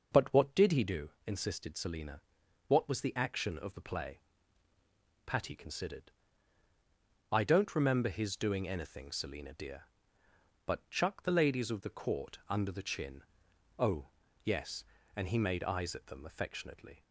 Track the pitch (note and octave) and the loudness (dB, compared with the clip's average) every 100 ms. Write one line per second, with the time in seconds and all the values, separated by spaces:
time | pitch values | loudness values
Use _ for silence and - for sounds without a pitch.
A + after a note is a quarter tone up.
0 | _ C#3+ C3+ C3+ C#3 - G3+ C#3+ F#2+ E2+ | _ 6 8 6 6 6 6 6 2 -2
1 | D2 _ - G2+ - - - - F#2 E2 | -6 _ -6 -4 -4 -4 -8 -8 -6 -6
2 | D2 C#2+ _ _ _ _ _ C#3+ - C3+ | -8 -12 _ _ _ _ _ 2 4 -4
3 | C3+ B2+ B2+ - G#2 D2+ F#2 F#2+ - F2 | -2 -2 -4 -2 -4 -4 -8 -10 -8 -6
4 | C2+ C#2 _ _ _ _ _ _ _ _ | -6 -12 _ _ _ _ _ _ _ _
5 | _ _ - A#2+ - D2 E2 - E2 C2+ | _ _ -4 -4 -4 -12 -12 -8 -8 -8
6 | - _ _ _ _ _ _ _ _ _ | -16 _ _ _ _ _ _ _ _ _
7 | _ _ _ G#2+ G#2 E3+ G#3 D#3 C#3 B2+ | _ _ _ 0 6 4 4 2 4 4
8 | A2+ F#2 G#2+ - G#2+ G2 F2+ F#2 D2+ - | 0 -2 -4 -2 0 0 -2 -4 -6 -12
9 | C#2 - C#2+ C#2+ C#2 C2+ C#2+ C2+ - _ | -10 -8 -8 -10 -12 -12 -10 -12 -16 _
10 | _ _ _ _ _ _ - F2 _ - | _ _ _ _ _ _ -4 -4 _ -2
11 | F3+ - - F3 D3 B2+ A2 A2 G2+ - | -2 0 0 4 4 2 -2 -4 -6 -6
12 | - D#2 C#2 - - G2+ G2 F#2 - - | -2 -2 -4 -14 -4 -2 -2 -4 -6 -6
13 | C#2+ C2+ - _ _ _ _ - A#2 D#2+ | -8 -10 -20 _ _ _ _ 0 0 0
14 | C2+ _ _ _ - F2 - - - - | -6 _ _ _ -2 -2 -4 -12 -14 -20
15 | _ - F#2 A#2 G2 F2+ F#2 F#2 F2 - | _ -6 -2 0 0 0 -2 -2 -4 -8
16 | - C2+ C#2+ - F2+ - - - - - | -12 -14 -14 -8 -8 -6 -12 -14 -18 -20
17 | _ | _